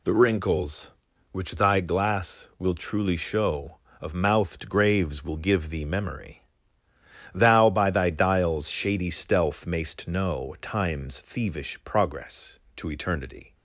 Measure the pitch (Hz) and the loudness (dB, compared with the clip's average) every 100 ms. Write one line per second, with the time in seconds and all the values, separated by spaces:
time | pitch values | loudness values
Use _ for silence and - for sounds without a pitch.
0 | - 101 123 110 98 87 73 - - _ | 2 4 4 4 0 0 -2 -8 -12 _
1 | _ _ _ 92 92 - 101 98 85 90 | _ _ _ -6 -6 0 2 2 0 0
2 | 104 101 90 - - _ 92 85 - 104 | 2 0 -4 -10 -14 _ -2 -2 -4 -2
3 | 98 85 - 107 101 76 69 - _ - | 0 0 -2 0 0 -2 -8 -16 _ -12
4 | - 82 101 110 98 - - 98 104 104 | -8 -2 2 2 2 -6 -2 2 4 4
5 | 80 73 82 78 90 95 78 80 73 95 | 0 -4 -6 -4 2 0 0 -6 -4 -4
6 | 95 60 50 - _ _ _ _ _ _ | -4 -10 -14 -20 _ _ _ _ _ _
7 | _ - - 92 113 113 110 101 98 95 | _ -20 -12 4 6 8 6 6 2 2
8 | 90 78 95 92 87 78 73 - 101 101 | 0 2 2 4 2 0 -2 -2 -2 -2
9 | 90 - - 95 80 - - 85 78 - | -2 -2 0 2 2 -2 -4 -4 -4 -8
10 | - 90 95 69 67 65 - 107 90 73 | -4 -2 -2 -4 -8 -10 -6 -2 -2 -2
11 | 67 - - - 110 78 73 - - 107 | -6 -10 -8 -4 -4 -4 -8 -10 -2 0
12 | 90 73 - - - - _ - 80 73 | 0 -2 -10 -12 -12 -18 _ -8 -6 -4
13 | - 82 65 - - _ | -2 -2 -4 -14 -20 _